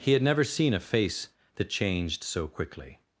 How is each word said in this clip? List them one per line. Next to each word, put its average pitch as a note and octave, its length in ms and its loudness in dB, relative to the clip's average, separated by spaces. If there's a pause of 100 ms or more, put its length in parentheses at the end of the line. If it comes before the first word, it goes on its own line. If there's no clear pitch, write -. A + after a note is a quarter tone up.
He C3+ 120 4
had C3 100 4
never D3 200 4
seen D3 300 2
a - 60 0
face - 500 0 (280)
that F#2+ 120 -2
changed F2+ 540 -2
so E2 240 -4
quickly. D2 540 -10 (200)